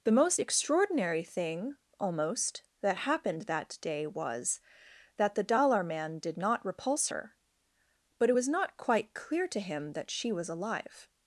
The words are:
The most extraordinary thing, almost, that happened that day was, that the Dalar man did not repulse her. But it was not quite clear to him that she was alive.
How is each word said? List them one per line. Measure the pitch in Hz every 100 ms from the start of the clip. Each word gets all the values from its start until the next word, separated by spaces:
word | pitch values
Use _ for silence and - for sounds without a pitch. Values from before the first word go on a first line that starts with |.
The | -
most | 226 349 -
extraordinary | - - - 320 403 320 175 165
thing, | 165 - 165 165 240 285 _ _
almost, | 190 165 156 - - - _ _
that | 202 185
happened | 262 311 214 175
that | - 160 - -
day | 165 147 151
was, | 160 147 120 135 - _ - - - - -
that | 208
the | 208
Dalar | 196 233 277 220
man | 170 160 156 160
did | 165 160
not | 202 233
repulse | 196 180 262 294 -
her. | - - _ _ _ _ _ _ _ _ _
But | 233
it |
was | 247 254
not | 330 381 -
quite | - 226 -
clear | - - 320 370
to | 214
him | 185 151 147
that | 151 -
she | - 190
was | 170 165
alive. | 165 208 208 - - - _